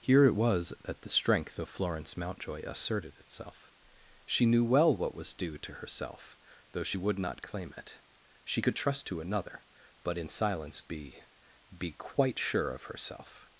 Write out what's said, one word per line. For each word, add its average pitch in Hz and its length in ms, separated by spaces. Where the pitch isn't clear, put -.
Here 139 220
it 107 80
was 98 400
that - 180
the 107 60
strength - 500
of 82 100
Florence 85 480
Mountjoy 85 460
asserted 95 560
itself. - 520
She - 220
knew 117 180
well 131 320
what 87 160
was 82 220
due 80 240
to - 140
herself, - 640
though 87 100
she 101 160
would 95 240
not 90 220
claim 90 340
it. - 240
She - 180
could - 160
trust - 300
to 82 160
another, 95 400
but 87 140
in 80 100
silence 85 540
be 76 380
be 87 160
quite - 460
sure 76 340
of 65 120
herself. - 640